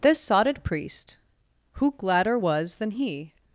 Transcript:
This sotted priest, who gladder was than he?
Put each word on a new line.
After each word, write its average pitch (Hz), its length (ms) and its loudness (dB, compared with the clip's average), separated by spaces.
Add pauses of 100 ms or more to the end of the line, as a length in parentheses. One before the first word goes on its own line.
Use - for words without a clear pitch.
This 302 180 6
sotted 226 460 0
priest, - 540 -10 (560)
who 277 240 0
gladder 190 400 2
was 170 400 0
than 214 160 -6
he? 185 420 -6 (220)